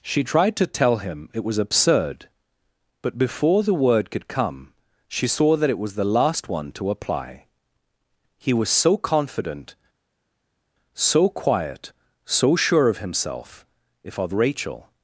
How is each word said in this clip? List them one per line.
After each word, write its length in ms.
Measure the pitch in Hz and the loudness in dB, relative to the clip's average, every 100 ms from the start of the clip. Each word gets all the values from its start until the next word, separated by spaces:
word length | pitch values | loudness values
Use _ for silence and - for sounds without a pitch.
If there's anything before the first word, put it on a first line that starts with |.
She 220 | - - | -2 -2
tried 320 | 123 156 196 - | 2 2 2 0
to 100 | 185 | -2
tell 300 | - 127 113 | 2 2 2
him 320 | 98 78 73 | -2 -8 -8
it 100 | 113 | -6
was 140 | 101 107 | -2 0
absurd, 680 | 101 - - 135 78 67 - _ _ _ _ _ _ _ | 0 2 4 2 0 -8 -18 _ _ _ _ _ _ _
but 160 | 123 120 | -8 -2
before 460 | 127 - 151 196 | -4 0 2 2
the 100 | 214 | 2
word 380 | 175 131 113 101 | 2 4 2 0
could 160 | - - | -8 -6
come 460 | - 104 67 67 _ _ _ _ | -4 -4 -6 -18 _ _ _ _
she 200 | - 120 | -4 -4
saw 300 | - 151 156 | 2 2 4
that 120 | 151 | 2
it 80 | 98 | 0
was 180 | 104 | -4
the 100 | 101 | -2
last 420 | 101 110 147 160 - | 0 2 2 -2 -6
one 240 | 85 73 | -6 -6
to 180 | - 95 | -6 -4
apply; 580 | 104 - 76 64 65 _ _ _ _ _ _ _ _ _ _ | -4 -4 -6 -8 -16 _ _ _ _ _ _ _ _ _ _
he 160 | - | -2
was 160 | 120 110 | 0 0
so 280 | - 165 202 | 2 2 2
confident, 760 | - 156 143 - 82 73 69 - _ _ _ _ _ _ _ _ _ _ _ | 0 0 0 -6 -6 -8 -14 -20 _ _ _ _ _ _ _ _ _ _ _
so 360 | - - 156 190 | -4 2 4 2
quiet, 640 | - - 104 78 65 - _ _ _ | 0 0 0 -2 -10 -18 _ _ _
so 300 | - - 123 | -6 0 2
sure 340 | 165 - 165 127 | 2 4 4 4
of 100 | 101 | 0
himself, 680 | 98 85 80 64 58 - _ _ _ _ | -4 -6 -6 -8 -12 -20 _ _ _ _
if 160 | - - | -12 -6
of 160 | 90 | -2
Rachel. 560 | 98 123 143 - 58 - _ | 0 0 0 -8 -10 -16 _